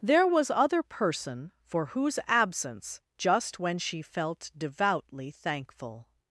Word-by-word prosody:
There 315 Hz, -, +7 dB
was 325 Hz, -6 st, +4 dB
other 330 Hz, +5 st, +4 dB
person 155 Hz, -, -3 dB
for 165 Hz, -3 st, -2 dB
whose 270 Hz, -, -1 dB
absence 175 Hz, -, +1 dB, 0.2 s
just -, -, +2 dB
when 175 Hz, 0 st, -1 dB
she 170 Hz, -2 st, -3 dB
felt 165 Hz, +1 st, -5 dB
devoutly 145 Hz, -3 st, -1 dB
thankful. 130 Hz, -6 st, -7 dB
170 Hz, 125 wpm, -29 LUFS, 140-235 Hz, 0.2 s, There